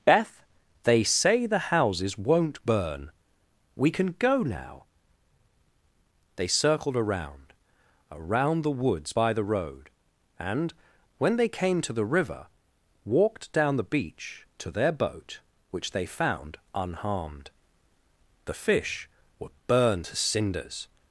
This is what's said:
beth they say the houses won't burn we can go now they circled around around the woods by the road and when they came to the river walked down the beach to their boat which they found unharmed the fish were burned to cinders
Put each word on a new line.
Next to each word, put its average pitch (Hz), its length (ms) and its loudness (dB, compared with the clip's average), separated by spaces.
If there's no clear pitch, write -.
beth 196 440 4
they 117 200 6
say 233 420 2
the 208 240 -2
houses 98 480 0
won't 151 480 0
burn 80 460 0
we 135 160 2
can 185 220 -2
go 262 240 2
now 104 480 -6
they 92 100 -2
circled 147 500 0
around 85 560 -4
around 123 520 0
the 147 140 0
woods 107 360 -2
by 113 220 2
the 107 120 0
road 80 460 -4
and 123 340 -4
when 190 180 2
they 233 120 2
came 185 340 0
to - 100 -6
the 113 140 0
river 123 400 -2
walked 175 480 0
down 147 240 2
the 110 140 -4
beach - 560 -6
to - 120 -8
their 131 220 0
boat - 480 -6
which 87 180 -6
they 92 160 -4
found 78 520 -4
unharmed 87 760 -6
the 175 100 -6
fish - 560 -2
were - 100 -12
burned 117 400 4
to - 120 -10
cinders - 720 -2